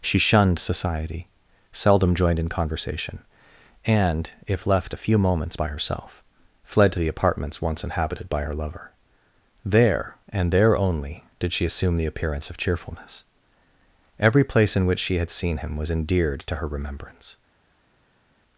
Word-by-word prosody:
She - - +2
shunned 100 -5 +6
society, 85 -1 -1 0.4
seldom 95 -3 +4
joined 85 -1 +2
in 85 0 -3
conversation, 80 -3 -3 0.7
and, 90 -8 +1 0.2
if 95 -2 -4
left 95 -3 0
a - - -17
few 110 -1 +3
moments 90 -5 0
by 75 - -2
herself, 75 0 -4 0.4
fled 100 -3 +4
to 90 - -3
the 80 - 0
apartments 75 -1 -2
once 80 -1 -2
inhabited - - -5
by 75 0 -3
her 75 -1 -6
lover; 75 0 -9 0.7
there, 110 +2 +3
and 90 -3 -2
there 105 +4 +5
only, 80 -8 -3 0.2
did 90 -1 -2
she 85 - +2
assume 85 +1 +2
the 80 -1 -1
appearance 75 -1 -4
of - - -13
cheerfulness; - - -5 1.0
every 125 +6 +6
place 105 -3 +3
in 95 -2 +2
which 90 - +1
she 90 - 0
had 85 -1 -3
seen 85 -4 +1
him 80 -2 -8
was 75 +2 -4
endeared 80 -2 -1
to - - -6
her - - -5
remembrance. 70 -1 -11
85 Hz, 155 wpm, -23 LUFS, 80-95 Hz, 1.0 s, shunned